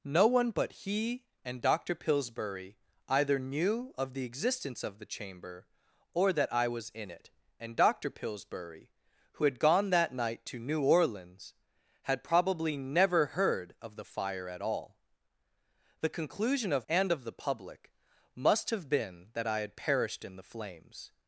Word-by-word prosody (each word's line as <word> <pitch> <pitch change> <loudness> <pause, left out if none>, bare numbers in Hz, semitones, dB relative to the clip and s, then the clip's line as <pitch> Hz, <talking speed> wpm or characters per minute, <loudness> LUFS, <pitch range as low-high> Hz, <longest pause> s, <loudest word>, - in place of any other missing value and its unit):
No 160 +8 +5
one 245 +1 +5
but 230 - -1
he 225 +5 -3 0.2
and 125 0 -6
Doctor 170 +6 +2
Pillsbury 115 - -2 0.3
either 140 +1 +3
knew 180 - -1
of 135 -1 -2
the 135 -1 -3
existence 140 - -2
of 100 - -5
the 105 - -12
chamber 90 -4 -10 0.4
or 190 +2 +3
that 145 -4 +1
I 120 0 +3
was 120 -1 -5
in 110 -5 -9
it, 85 - -16 0.3
and 115 0 -9
Doctor - - +4
Pillsbury, 90 -5 -9 0.4
who - - 0
had 140 -4 +3
gone 185 +7 +5
that 170 -6 +4
night 115 -2 -3
to 120 - -7
New 145 +3 -1
Orleans, 100 - +2 0.5
had 135 -1 -1
probably 165 -3 +2
never 165 +4 +4
heard 150 - 0
of 115 -2 -12
the 105 - -9
fire 95 -2 -4
at 90 0 -8
all. - - -4 1.0
The 160 - +1
conclusion 210 - -1
of 135 -5 0
and 185 +3 +3
of 155 -7 0
the 115 - -6
public, - - -6 0.4
must 205 - +3
have 195 -11 -3
been 95 -9 -1
that 115 0 -3
I 110 -1 +1
had 105 -1 -6
perished - - 0
in 95 - -12
the 95 - -14
flames. 100 -8 -11
135 Hz, 165 wpm, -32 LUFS, 110-175 Hz, 1.0 s, No